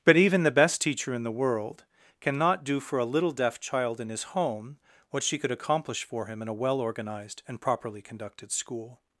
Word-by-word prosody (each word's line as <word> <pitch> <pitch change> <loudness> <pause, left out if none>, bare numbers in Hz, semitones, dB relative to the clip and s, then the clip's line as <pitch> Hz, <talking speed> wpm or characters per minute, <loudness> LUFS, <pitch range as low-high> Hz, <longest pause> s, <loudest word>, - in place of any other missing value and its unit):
But 165 0 +10
even 190 0 +7
the 150 - +5
best 150 +3 +6
teacher 140 -3 0
in 120 -1 -4
the 115 - -3
world 115 -3 -2 0.4
cannot 150 +4 +2
do 140 0 0
for 140 +1 -4
a 120 - +1
little 160 +8 +1
deaf 120 -4 -1
child 125 -3 -2
in 115 -2 -7
his 110 -1 -4
home 145 - -3 0.3
what 140 - -2
she 155 - +2
could 140 - -2
accomplish 150 0 -1
for 115 -2 -6
him 110 +1 -10
in 110 - -8
a 110 - -4
well 130 +4 0
organized 105 -3 -6
and - - -11
properly 105 -3 -2
conducted 105 -2 -14
school. 120 0 -5
125 Hz, 210 wpm, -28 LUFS, 110-145 Hz, 0.4 s, But